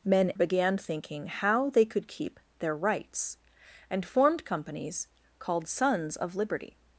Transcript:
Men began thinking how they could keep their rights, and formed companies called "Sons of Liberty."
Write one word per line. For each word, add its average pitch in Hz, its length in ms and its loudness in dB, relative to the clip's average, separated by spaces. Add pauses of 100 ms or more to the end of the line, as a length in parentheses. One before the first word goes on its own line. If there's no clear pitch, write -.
Men 190 300 4
began 180 440 2
thinking 156 500 -8
how 226 440 0
they 226 160 6
could - 220 -4
keep - 320 -8 (180)
their 156 180 -2
rights, - 640 -4 (500)
and 190 160 -2
formed 294 400 2
companies 151 640 -6 (300)
called 170 280 -2
"Sons 185 520 -2
of 175 180 -6
Liberty." - 440 -6 (180)